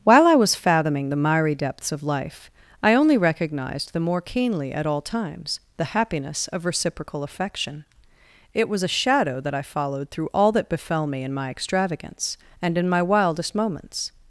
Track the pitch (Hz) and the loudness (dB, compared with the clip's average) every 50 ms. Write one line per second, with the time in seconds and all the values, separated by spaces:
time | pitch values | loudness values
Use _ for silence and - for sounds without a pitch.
0 | _ 214 226 277 330 339 330 269 214 185 - - - 180 165 160 151 156 143 139 | _ 8 8 8 8 8 8 6 6 4 0 0 2 4 4 4 4 2 0 0
1 | 139 135 143 147 147 156 160 160 156 156 147 139 143 135 - - - - 156 143 | -2 -2 0 0 2 2 2 2 2 0 0 -2 -4 -6 -6 -8 -8 -8 -8 -4
2 | 147 151 147 135 - 156 - - - - _ _ _ _ - _ - 214 226 262 | -4 -4 -2 -2 -4 -8 -12 -16 -20 -20 _ _ _ _ -12 _ 2 4 4 6
3 | 302 311 294 226 175 165 160 - 170 151 151 139 131 131 127 143 - - - 170 | 6 4 4 4 4 2 2 0 -4 -4 -4 -6 -6 -6 -6 -8 -8 -6 -4 -2
4 | 165 170 175 180 175 - - 254 247 247 214 156 139 131 - 147 151 156 147 147 | 0 0 -2 -2 -4 -4 -4 -2 0 0 -2 -2 -4 -4 -6 -4 -2 -2 -2 -2
5 | - - - 233 214 151 - - - - - - _ _ _ - 156 - - 214 | -4 -4 -6 -4 -4 -6 -8 -10 -8 -10 -10 -10 _ _ _ -6 -6 -2 0 -2
6 | 226 - - 147 135 139 147 - - - - 180 165 180 165 - - 170 - - | 0 0 -2 -6 -6 -6 -6 -8 -8 -6 -8 -6 -4 -4 -4 -2 -4 -4 -6 -6
7 | 151 - - 147 143 143 - - 185 202 - - - - 143 151 151 _ _ _ | -12 -8 -8 -8 -8 -8 -6 -8 -8 -6 -6 -8 -8 -8 -10 -14 -16 _ _ _
8 | - _ _ _ _ _ _ _ _ _ _ - 226 - 208 196 185 170 - - | -20 _ _ _ _ _ _ _ _ _ _ -2 0 0 0 -2 -2 -2 -2 -2
9 | - 254 269 285 208 147 123 131 143 147 139 139 147 - - 151 143 139 139 139 | 0 2 2 2 2 0 -4 -4 -6 -4 -6 -6 -8 -6 -6 -4 -4 -4 -4 -6
10 | 143 - - - 160 - - 196 202 214 214 220 - _ 170 151 - - 170 156 | -8 -8 -6 -6 -6 -2 2 2 2 4 4 2 -2 _ -6 -6 -4 -4 -2 -2
11 | 156 147 139 131 131 131 139 139 135 131 - - - - - 185 190 185 160 - | -2 -4 -4 -6 -6 -6 -6 -6 -6 -8 -8 -8 -6 -2 0 0 0 0 -4 -8
12 | - - - - - - - _ _ - - - - 175 165 175 175 180 180 175 | -10 -18 -10 -8 -8 -8 -8 _ _ -20 -12 -4 -2 0 0 2 2 2 2 2
13 | 175 175 202 208 196 175 156 165 170 - - 208 220 220 165 - - - - - | 2 4 4 4 4 2 0 -2 -6 -4 -2 -2 -2 -2 -4 -6 -10 -10 -8 -8
14 | - - _ _ - - | -8 -8 _ _ -20 -20